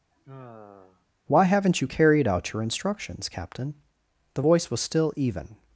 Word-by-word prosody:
"Why 150 Hz, +6 st, +6 dB
haven't 195 Hz, -3 st, +2 dB
you 135 Hz, -, -2 dB
carried 150 Hz, -2 st, +4 dB
out 90 Hz, -2 st, -2 dB
your 110 Hz, -, -4 dB
instructions, 115 Hz, -, -5 dB
Captain?" 125 Hz, +11 st, -10 dB, 0.6 s
The 135 Hz, -, -4 dB
voice 170 Hz, +1 st, +3 dB
was 115 Hz, -, -2 dB
still 155 Hz, +6 st, 0 dB
even. 125 Hz, -5 st, -5 dB
145 Hz, 135 wpm, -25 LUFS, 115-165 Hz, 0.6 s, Why